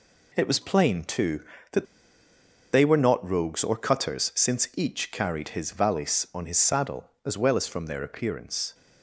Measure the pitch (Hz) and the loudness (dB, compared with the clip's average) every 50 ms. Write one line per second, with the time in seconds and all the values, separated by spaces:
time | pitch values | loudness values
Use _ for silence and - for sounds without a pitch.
0 | _ _ _ _ _ _ - - - - 139 - - - - 196 185 131 92 85 | _ _ _ _ _ _ -2 -2 0 2 0 -2 -2 0 0 2 2 2 2 0
1 | 80 - - - 107 82 78 76 - - - - - _ - - - _ _ _ | -4 -4 -2 0 0 0 0 -4 -6 -14 -20 -20 -20 _ -4 -4 -4 _ _ _
2 | _ _ _ _ _ _ _ _ _ _ _ _ _ _ - 135 143 147 156 151 | _ _ _ _ _ _ _ _ _ _ _ _ _ _ 4 4 6 6 4 6
3 | 131 123 123 - - 90 92 87 82 80 76 - - - 113 - - - 135 - | 6 6 4 4 2 0 0 0 0 0 -2 -2 0 0 -2 -2 2 0 0 0
4 | - 80 71 65 - - - - - - 123 123 - - - - 180 - - - | 0 -6 -2 -2 -4 -2 0 0 0 2 2 0 -2 -4 -2 -2 -2 -2 -2 -4
5 | - - - - 107 90 82 76 73 - - 90 78 - - - 101 107 95 78 | -8 -6 -2 -2 -2 0 0 -4 -4 -4 -6 -6 -6 -6 0 2 2 2 2 0
6 | 71 - - - - - - 90 87 82 85 - - - 143 139 139 131 69 62 | -2 -2 -2 -2 -2 -4 -6 -8 -6 -2 0 2 2 4 2 0 0 -2 -6 -10
7 | - - _ _ _ 139 101 98 113 135 127 101 - - - 87 82 78 73 69 | -12 -14 _ _ _ -6 -2 2 2 2 2 2 -2 -2 -6 -6 -6 -4 -6 -6
8 | 71 71 - - 120 110 85 64 58 - - - - - - _ _ _ _ _ | -6 -8 -6 -4 -4 -4 -4 -6 -8 -8 -6 -6 -6 -8 -10 _ _ _ _ _